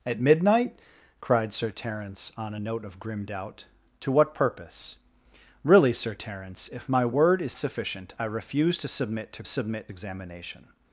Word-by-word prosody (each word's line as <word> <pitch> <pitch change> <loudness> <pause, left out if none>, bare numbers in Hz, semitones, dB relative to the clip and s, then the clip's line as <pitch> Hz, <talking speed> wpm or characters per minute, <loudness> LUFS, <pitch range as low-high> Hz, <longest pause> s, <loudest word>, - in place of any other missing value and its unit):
"At 120 -2 -3
midnight?" 185 - +5 0.4
cried 115 -4 +2
Sir 115 +1 -1
Terence 105 -2 -7
on 110 -2 -7
a 105 - -8
note 110 +1 -5
of 95 -2 -14
grim 110 -2 -6
doubt. 100 -2 -9 0.4
"To 135 - -2
what 150 +2 +5
purpose?" - - -3 0.7
"Really, 170 -5 +9
Sir 115 -2 -3
Terence, 95 -4 -6
if 125 - -12
my 130 -1 +4
word 160 +9 +4
is 130 - -4
sufficient, 95 -1 -4
I 115 - -2
refuse 145 +10 0
to 140 - -5
submit 110 -5 -3
to - - -11
submit 110 -5 -3
examination." 95 -3 -10
115 Hz, 160 wpm, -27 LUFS, 105-135 Hz, 0.7 s, Really